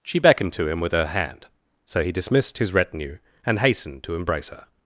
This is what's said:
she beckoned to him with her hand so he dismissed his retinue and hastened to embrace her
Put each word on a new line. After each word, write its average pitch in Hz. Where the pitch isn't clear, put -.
she -
beckoned 143
to 82
him 82
with 85
her 82
hand 80
so 85
he 87
dismissed 110
his 95
retinue 78
and 107
hastened 82
to 85
embrace 82
her -